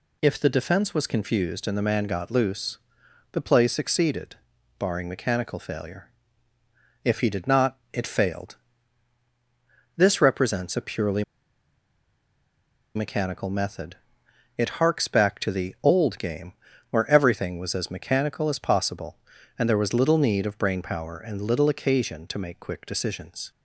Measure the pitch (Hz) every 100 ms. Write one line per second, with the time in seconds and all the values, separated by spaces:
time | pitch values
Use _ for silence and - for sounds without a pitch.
0 | _ _ 147 - 143 127 - 180 208 160
1 | - 113 - 110 87 92 - 101 107 107
2 | 101 87 90 123 104 98 - - _ _
3 | _ _ _ - - 135 120 - - -
4 | 165 101 - - _ _ _ _ 95 87
5 | 87 90 - 120 117 87 - 80 82 92
6 | - _ _ _ _ _ _ _ _ _
7 | 123 113 113 98 135 135 131 - _ -
8 | - - 98 80 - - _ _ _ _
9 | _ _ _ _ _ _ _ _ _ -
10 | 190 - 139 - 131 92 90 120 - -
11 | 104 98 104 _ _ _ _ _ _ _
12 | _ _ _ _ _ _ _ _ _ 107
13 | 107 107 92 90 95 98 98 - 80 -
14 | _ _ _ _ _ - 117 - 165 -
15 | - 120 101 - - 95 92 - 147 185
16 | 143 - 87 80 87 _ _ - _ 117
17 | - 147 139 107 90 87 90 92 85 92
18 | - 135 147 - 151 143 - 101 - 82
19 | 80 _ _ - - - 117 107 104 120
20 | 131 160 135 98 104 - 98 92 - 85
21 | 80 82 110 101 107 123 147 143 143 135
22 | 117 78 82 104 90 87 - 85 - 107
23 | 117 - 82 - - _